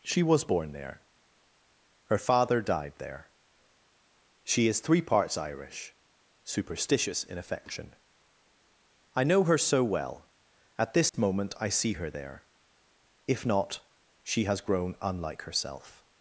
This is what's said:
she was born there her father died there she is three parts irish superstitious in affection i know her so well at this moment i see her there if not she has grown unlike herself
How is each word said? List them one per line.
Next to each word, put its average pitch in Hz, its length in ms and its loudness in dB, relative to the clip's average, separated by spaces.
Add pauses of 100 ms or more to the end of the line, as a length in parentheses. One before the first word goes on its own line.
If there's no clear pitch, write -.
she - 200 0
was 160 200 6
born 80 300 0
there 69 320 -12 (1000)
her 104 140 2
father 123 420 4
died 78 380 -2
there 69 320 -12 (1120)
she 117 240 2
is 107 120 0
three 160 220 2
parts 104 340 0
irish 71 580 -10 (500)
superstitious - 800 -2
in 92 120 -10
affection - 600 -10 (1200)
i 131 80 2
know 185 180 4
her 160 160 4
so 131 240 4
well 73 440 -2 (520)
at 113 140 0
this - 260 0
moment 98 400 0
i 107 100 -4
see 107 260 -2
her 85 140 -6
there 71 360 -12 (800)
if 127 180 0
not 101 360 0 (420)
she - 220 0
has 101 160 0
grown 90 400 0
unlike 90 420 -6
herself - 640 -8 (140)